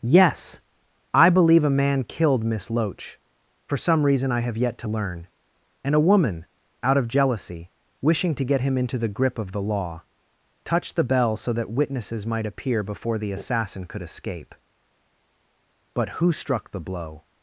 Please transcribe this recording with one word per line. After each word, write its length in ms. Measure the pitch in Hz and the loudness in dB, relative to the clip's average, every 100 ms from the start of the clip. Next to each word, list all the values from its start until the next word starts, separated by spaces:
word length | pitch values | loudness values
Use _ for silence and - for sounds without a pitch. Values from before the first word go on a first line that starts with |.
Yes! 600 | 117 170 170 - - - _ _ _ _ _ | 6 6 6 2 -8 -10 _ _ _ _ _
I 160 | 135 170 | 4 6
believe 340 | 175 165 165 | 6 6 6
a 60 | 147 | 6
man 340 | 139 139 139 | 2 2 0
killed 400 | 123 - 160 131 | -2 0 2 2
Miss 280 | 113 110 - | 0 -4 -2
Loach, 480 | 117 107 - - - _ _ _ _ - | -2 -2 -6 -16 -18 _ _ _ _ -6
for 100 | 143 | -4
some 260 | - 160 | 0 2
reason 280 | 143 135 131 | 2 2 0
I 80 | 120 | -2
have 180 | 120 110 | -2 -2
yet 200 | 120 - | -2 -2
to 100 | 113 | -4
learn, 400 | 110 98 87 85 _ _ _ _ _ | -2 -4 -6 -12 _ _ _ _ _
and 120 | 139 | 0
a 60 | 151 | 2
woman, 460 | 160 202 131 85 - _ _ _ | 4 4 2 -2 -10 _ _ _
out 120 | 120 139 | 0 0
of 120 | 117 | 2
jealousy, 640 | 139 139 113 - 85 85 _ _ _ | 2 2 0 -6 -10 -12 _ _ _
wishing 340 | 143 170 180 147 | 0 2 0 -2
to 80 | |
get 160 | 127 135 | 0 2
him 180 | 135 131 | 2 0
into 200 | 123 123 | 0 -2
the 100 | 113 | -2
grip 300 | 101 131 - | 0 -2 0
of 120 | 98 | -6
the 120 | 101 | -4
law, 420 | 101 104 87 82 _ _ _ _ _ _ | -2 -2 -2 -8 _ _ _ _ _ _
touched 300 | - 170 - | -2 -2 0
the 80 | - | -2
bell 320 | 127 131 117 | 2 2 2
so 180 | 107 - | 0 -2
that 180 | 113 113 | -2 -2
witnesses 560 | 117 147 135 - 113 104 | -2 0 -2 -6 -6 -4
might 200 | 113 107 | -2 -4
appear 380 | - 135 113 | -6 -2 -2
before 340 | 101 101 117 110 | -2 -6 -4 -2
the 140 | 104 | -2
assassin 540 | 98 - 117 107 98 90 | -4 -2 -2 -2 -6 -8
could 160 | - | -10
escape. 520 | 87 - 110 87 - - _ _ _ _ _ _ _ _ _ _ _ _ _ | -8 -8 -8 -10 -12 -20 _ _ _ _ _ _ _ _ _ _ _ _ _
But 160 | - 104 - | -4 -4 0
who 100 | 175 | 0
struck 400 | 156 - 120 - | 0 -2 -4 -4
the 100 | 95 | -10
blow?" 440 | 82 90 82 78 _ _ | -6 -6 -8 -12 _ _